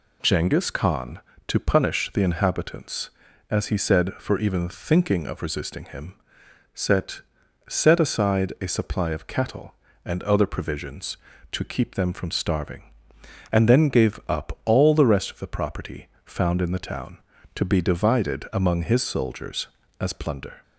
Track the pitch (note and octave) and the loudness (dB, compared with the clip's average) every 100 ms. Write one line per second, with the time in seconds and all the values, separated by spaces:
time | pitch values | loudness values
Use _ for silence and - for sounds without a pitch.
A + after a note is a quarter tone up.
0 | _ _ - F2 F2 D3+ - - G2 C#2+ | _ _ 0 2 2 2 -2 -2 0 0
1 | B1 E2+ _ - - A2 - D#3 G2+ - | -6 -14 _ -20 -4 -2 2 2 2 -2
2 | - - F#2+ F2 G2 F2+ - - - - | -4 0 0 2 0 0 -8 -12 -12 -12
3 | - _ _ _ _ G#2+ - G#2 - F#2 | -12 _ _ _ _ -4 0 -4 2 2
4 | F2+ - - G2+ G#2 F#2 F2 - - E3+ | 2 -6 -2 0 0 -2 -4 -8 2 2
5 | F3 F2+ D#2 - E2 - - - D#2 C2+ | 2 -2 -2 -8 -6 -6 -8 -10 -12 -12
6 | E2+ - _ _ - _ _ - - G2 | -12 -16 _ _ -20 _ _ -10 2 2
7 | - - _ _ _ _ - - D3+ E3 | 2 -14 _ _ _ _ -10 2 4 6
8 | D3+ - G2+ F#2+ F#2+ - F2+ - - - | 2 2 2 2 0 -4 -6 -4 -4 -2
9 | E2+ D#2 - - - - - _ _ _ | -2 -4 -4 -4 -4 -6 -14 _ _ _
10 | - F2 - G#2 G2+ - D#2 D2 D2 C2+ | -6 -4 2 4 4 0 -4 -6 -6 -12
11 | - - - - - - G2 - A#2 - | -14 -14 -20 -20 -12 -8 -4 -2 -2 0
12 | F2+ F2 F2 - - D#2 D2 C2 - - | -2 -2 -6 -4 -2 -2 -4 -12 -18 -20
13 | _ - - - - A2 A2+ C3 D#3 B2 | _ -20 -20 -20 0 4 6 6 6 6
14 | A2 - - D#2 - - - A#2 D3+ D#3 | 4 2 -4 -4 -4 -6 2 4 6 6
15 | B2+ G2+ - - F#2+ - D#2 - - D2 | 4 4 0 -10 -10 -4 -4 -6 -12 -14
16 | - _ - - F2 F2+ F2 F2+ - C2+ | -16 _ -14 -2 0 0 0 -2 -6 -10
17 | - - _ _ - - F#2 F#2+ F2+ F2+ | -10 -16 _ _ -20 -6 2 2 2 2
18 | G#2+ B2+ E2 C#2 - G2 F#2 E2+ D#2+ B2 | 2 2 0 -4 -4 0 2 0 0 0
19 | - - C2 - C2 - - _ _ _ | 0 -4 -4 -8 -10 -8 -10 _ _ _
20 | F#2+ - - C#2 - - _ | -8 -4 -6 -6 -10 -16 _